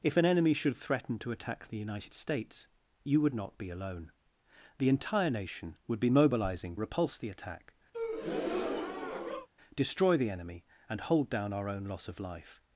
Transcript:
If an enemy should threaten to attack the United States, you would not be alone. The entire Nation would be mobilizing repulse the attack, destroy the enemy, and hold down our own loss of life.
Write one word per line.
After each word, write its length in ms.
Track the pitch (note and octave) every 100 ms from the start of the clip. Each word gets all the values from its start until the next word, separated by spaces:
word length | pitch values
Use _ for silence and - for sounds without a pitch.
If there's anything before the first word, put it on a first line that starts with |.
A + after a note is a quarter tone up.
If 140 | D3+ F3
an 80 |
enemy 280 | E3+ F3+ E3
should 220 | D3 D3
threaten 440 | A#2+ - C3 - A2+
to 120 | B2
attack 360 | A2+ - - -
the 100 | G#2+
United 360 | G#2+ G#2 -
States, 540 | - - C#3+ A2+ - - _ _ _
you 180 | C#3+ D3+
would 140 | D3
not 240 | A#2+ G2 -
be 100 | F#2+
alone. 420 | F2 G2 F2+ D#2+ _ _ _ _ - - -
The 100 | C3
entire 400 | C3+ - G#3+ F3
Nation 480 | A2+ F#2 - E2+ - -
would 120 | A2+
be 100 | B2
mobilizing 680 | C3+ D3 A#2+ G2 F#2 F2+ F2
repulse 400 | G#2+ - E3+ -
the 120 | A2
attack, 440 | F#2+ - E2+ - _ _ A#4 A4+ A4+ - - E4+ F4+ - - - - - - - - - _ -
destroy 420 | - C3+ - F#3+ E3
the 120 | A#2
enemy, 360 | F2+ F2 E2+ _ _ -
and 140 | A2
hold 300 | - E3 C3
down 220 | A2+ G#2
our 140 | G2+ G2+
own 180 | G2
loss 220 | G2 F#2 -
of 120 | F#2
life. 420 | F#2 E2+ - - _